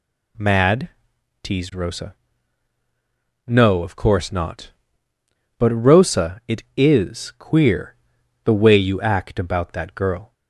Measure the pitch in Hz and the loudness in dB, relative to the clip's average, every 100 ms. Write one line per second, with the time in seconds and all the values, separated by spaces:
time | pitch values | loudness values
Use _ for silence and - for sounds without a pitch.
0 | _ _ _ - 104 98 92 113 175 _ | _ _ _ -6 0 2 0 -2 -8 _
1 | _ _ _ _ - 95 87 92 85 - | _ _ _ _ -8 -8 -8 -10 -10 -10
2 | 90 _ _ _ _ _ _ _ _ _ | -16 _ _ _ _ _ _ _ _ _
3 | _ _ _ _ - 120 113 92 92 - | _ _ _ _ -2 2 4 2 -4 -4
4 | 113 98 - 92 82 - - _ _ _ | 0 0 -2 -6 -6 -10 -20 _ _ _
5 | _ _ _ _ _ _ 117 117 120 170 | _ _ _ _ _ _ -2 2 6 6
6 | 185 - 82 92 - 113 _ - 139 139 | 4 -2 -6 -10 -8 -8 _ 0 2 2
7 | 87 - - _ - 160 139 90 - _ | 0 -10 -18 _ -2 2 2 0 -8 _
8 | _ _ _ _ - 104 110 104 95 95 | _ _ _ _ -2 2 4 4 2 -4
9 | 110 98 - - 87 90 87 90 80 - | -2 -4 -4 -10 -6 -6 -6 -10 -12 -6
10 | 95 90 - _ | -4 -4 -12 _